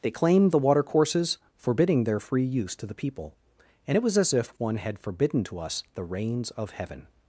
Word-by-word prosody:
They - - -2
claimed 185 +3 +5
the 160 - +5
watercourses, 155 +4 +3 0.2
forbidding 135 0 +2
their 110 -2 0
free 130 +4 -1
use 125 -8 -3
to 110 - -10
the 105 - -11
people; 125 - -8 0.5
and - - +2
it 210 - +3
was 225 -4 +1
as 190 -8 +4
if 120 -2 -1
one 110 -2 -2
had 105 -1 -7
forbidden 120 - -1
to 90 - -10
us 80 -2 -5
the 95 - -7
rains 110 +6 -4
of 110 -4 -8
heaven. - - -11
125 Hz, 205 wpm, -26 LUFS, 105-155 Hz, 0.5 s, claimed